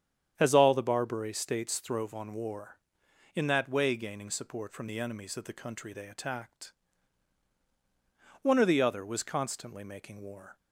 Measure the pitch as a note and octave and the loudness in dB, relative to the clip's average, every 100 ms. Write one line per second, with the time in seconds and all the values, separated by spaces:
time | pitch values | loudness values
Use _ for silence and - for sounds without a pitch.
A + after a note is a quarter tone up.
0 | _ _ _ _ D3+ C#3 C#3 C3 B2 A#2+ | _ _ _ _ 6 10 8 6 2 0
1 | A#2+ A2+ G#2+ G#2 - A#2 A2+ - - A#2 | 0 -4 -6 -6 -4 -4 -4 -6 -4 -4
2 | A2 A2 G#2+ G#2+ A2+ G#2 G#2 - _ _ | -4 -8 -8 -6 -6 -8 -12 -20 _ _
3 | _ _ _ - D3 C#3 C3 C3+ C#3+ A#2 | _ _ _ -4 2 2 2 2 2 0
4 | A2 G2+ G2+ - A#2 A#2+ G2+ - A2+ G#2+ | -6 -10 -8 -8 -8 -10 -10 -10 -8 -6
5 | A#2+ G#2+ G2 - A2 - A#2+ A2+ G#2+ G2+ | -6 -8 -10 -10 -10 -12 -12 -10 -12 -12
6 | G2+ - C#3 B2 A#2 _ - _ _ _ | -12 -10 -8 -8 -10 _ -20 _ _ _
7 | _ _ _ _ _ _ _ _ _ _ | _ _ _ _ _ _ _ _ _ _
8 | _ _ - - C4+ C4 G3+ D3 B2 G#2+ | _ _ -20 -2 4 6 6 6 4 2
9 | G2 A2+ - D3+ C3 - A#2+ G2+ G2+ G2 | -6 -6 -4 -4 -4 -6 -12 -12 -12 -14
10 | - G#2 G2+ G2+ F#2+ - _ | -14 -14 -14 -14 -18 -20 _